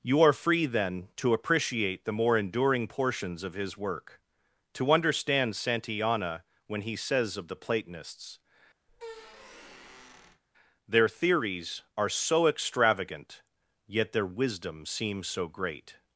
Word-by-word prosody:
You 140 +6 +5
are 150 -2 +9
free 170 +3 +2
then 95 -7 -2
to 125 -3 +2
appreciate 115 - +1
the 110 - -3
more 115 +2 +3
enduring 120 +4 +1
portions 100 -9 -3
of 95 -2 -7
his 95 -2 -6
work, - - -8 0.5
to 135 +4 +3
understand 145 - +2
Santayana 110 -7 -1 0.2
when 105 -1 -5
he 110 0 -5
says 115 -4 -1
of 95 -5 -9
the - - -8
Platonists, 115 -2 -6 2.5
"their 115 -1 +6
theories 110 - 0 0.2
are - - +1
so 165 0 +3
extravagant, 155 - +1 0.5
yet 110 +2 -1
their 100 - 0
wisdom 90 - -4
seems 100 +1 -4
so - - -3
great. - - -7
115 Hz, 125 wpm, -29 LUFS, 100-135 Hz, 2.5 s, are